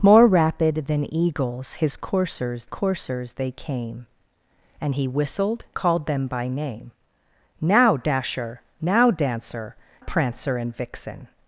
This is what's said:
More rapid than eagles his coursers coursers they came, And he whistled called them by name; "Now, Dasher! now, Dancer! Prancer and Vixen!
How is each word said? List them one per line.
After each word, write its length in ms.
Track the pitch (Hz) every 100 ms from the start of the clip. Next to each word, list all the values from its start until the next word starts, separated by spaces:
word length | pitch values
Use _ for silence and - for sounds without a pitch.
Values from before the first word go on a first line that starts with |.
More 220 | 196 220
rapid 600 | 240 185 160 - 160 156 139
than 260 | 147 147
eagles 600 | 160 170 147 123 123 131
his 220 | - 151
coursers 680 | - - 190 180 - 123 120
coursers 680 | - - 196 185 - 127 123
they 200 | - 131
came, 540 | - - 127 117 117 120 _ _ _ _ _ _ -
And 120 | 147
he 140 | 135 135
whistled 560 | 135 147 - 196 233 - -
called 300 | 180 170 147
them 220 | 139 135
by 200 | 123 123
name; 440 | 131 151 110 120 _ _ _ _ _ _ _
"Now, 380 | 156 214 247 143
Dasher! 640 | 151 135 - - 117 117 _ _
now, 320 | 160 208 247
Dancer! 640 | 180 139 117 - 120 110 - _ _
Prancer 580 | - 175 131 117 - 123
and 180 | 117
Vixen! 540 | - 123 - - 101 - _